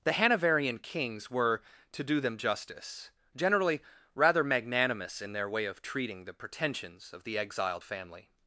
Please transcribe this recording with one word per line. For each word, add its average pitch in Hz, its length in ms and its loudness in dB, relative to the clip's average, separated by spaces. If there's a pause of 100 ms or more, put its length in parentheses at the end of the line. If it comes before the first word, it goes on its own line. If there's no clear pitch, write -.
The - 100 2
Hanoverian 160 640 4
kings 120 500 -4
were, 117 320 2 (300)
to - 100 -8
do 143 180 2
them 117 180 0
justice, - 720 -6 (260)
generally 180 440 2 (340)
rather 160 280 6
magnanimous 123 800 0
in 104 120 -8
their 101 160 -2
way 107 180 -2
of 95 160 -8
treating 107 420 -6
the 92 80 -10
pretensions 90 800 -6
of 92 120 -16
the 110 120 -6
exiled 101 480 -2
family. 90 480 -12 (160)